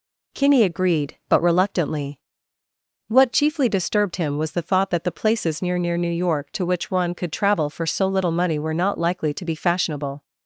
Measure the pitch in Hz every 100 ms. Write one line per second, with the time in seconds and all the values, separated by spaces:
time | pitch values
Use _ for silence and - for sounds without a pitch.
0 | _ _ _ - 277 277 196 170 185 160
1 | 147 - _ 151 170 170 196 - 147 151
2 | 143 143 _ _ _ _ _ _ _ _
3 | _ 233 262 - 294 - 254 185 - 208
4 | 202 - 156 147 156 175 - 190 196 170
5 | 175 - 214 226 170 156 180 180 175 170
6 | 170 170 180 151 - - 175 180 - 185
7 | 175 175 175 - 202 190 151 - 160 -
8 | 190 190 180 165 180 151 156 160 190 -
9 | 170 180 151 147 165 160 175 180 - 147
10 | 139 143 _ _